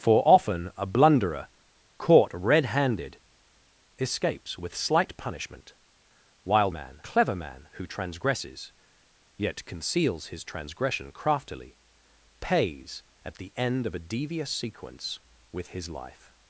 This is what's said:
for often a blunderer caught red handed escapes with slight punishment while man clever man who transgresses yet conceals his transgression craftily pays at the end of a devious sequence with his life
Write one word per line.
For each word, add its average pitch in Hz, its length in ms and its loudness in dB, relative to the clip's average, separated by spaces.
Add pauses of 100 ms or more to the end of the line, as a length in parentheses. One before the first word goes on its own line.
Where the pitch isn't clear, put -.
for 113 240 6
often 92 520 4
a 98 100 -4
blunderer 107 600 4 (520)
caught 147 340 6
red 120 320 2
handed 110 540 -2 (800)
escapes - 580 -4
with 87 180 -8
slight - 400 0
punishment - 600 -10 (680)
while 101 280 4
man 71 380 -10
clever 165 280 2
man 71 420 -10
who 90 100 -8
transgresses 90 840 -4 (680)
yet 98 260 -4
conceals 92 640 -2
his - 180 -12
transgression 76 680 -6
craftily 143 640 -4 (640)
pays 82 640 -2 (220)
at 80 140 -12
the 90 180 -10
end 123 300 0
of 87 80 -4
a 87 40 -6
devious 139 520 -6
sequence - 680 -10 (320)
with 90 160 -6
his 85 200 -10
life 65 460 -14 (160)